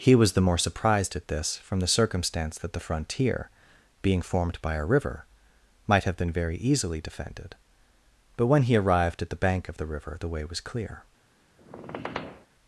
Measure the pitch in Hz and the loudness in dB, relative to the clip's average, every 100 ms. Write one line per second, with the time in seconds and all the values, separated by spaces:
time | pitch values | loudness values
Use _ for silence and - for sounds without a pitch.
0 | - 127 110 - 92 85 - - 113 104 | 8 8 8 4 4 2 0 0 2 2
1 | 95 - - 78 - - - 95 90 - | 0 -6 -4 -4 -4 -8 -4 -2 2 2
2 | 113 92 - 87 80 - 85 85 - 78 | 2 0 -4 -4 -6 -6 -8 -8 -4 -4
3 | 78 - 127 - - _ _ - _ _ | -4 -2 0 -2 -8 _ _ -20 _ _
4 | 98 92 - 92 87 - 78 78 76 139 | 2 2 0 -2 -2 -4 -4 -4 2 2
5 | - 73 - _ _ _ _ _ - 98 | 0 -10 -16 _ _ _ _ _ 2 2
6 | 98 87 87 85 85 82 113 143 90 80 | 2 -2 -2 0 -2 -2 0 0 0 -6
7 | - - 80 - 90 - _ _ _ _ | -8 -10 -12 -12 -16 -20 _ _ _ _
8 | _ _ _ - 120 147 123 113 95 90 | _ _ _ -2 4 4 6 4 6 4
9 | 87 - 85 85 95 90 - - 78 76 | 2 -2 -8 -2 0 0 -4 -10 -8 -8
10 | - 78 85 80 76 82 - 123 101 - | -10 -8 -6 -6 -8 -10 -8 -8 -8 -12
11 | _ _ _ _ _ _ - - - - | _ _ _ _ _ _ -20 -18 -12 -10
12 | - - - - _ _ | -8 -8 -10 -16 _ _